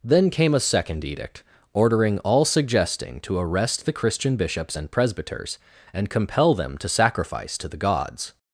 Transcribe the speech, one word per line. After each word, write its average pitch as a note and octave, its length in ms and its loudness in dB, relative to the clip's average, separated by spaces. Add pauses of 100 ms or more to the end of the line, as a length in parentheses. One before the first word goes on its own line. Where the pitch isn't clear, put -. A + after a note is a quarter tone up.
Then F3 280 4
came D#3 240 4
a C3+ 40 4
second E2 460 0
edict, - 380 -10 (300)
ordering A2 460 4
all B2 240 2
suggesting A#2 760 0
to F#2+ 160 -4
arrest F2+ 480 -2
the D3+ 80 0
Christian B2+ 420 0
bishops E2 400 -4
and D2+ 160 -8
presbyters, - 680 -2 (340)
and G2 160 -2
compel C3 460 2
them C#2 240 -4
to - 100 -8
sacrifice - 720 -2
to - 100 -8
the - 80 -10
gods. F#2 560 -2 (220)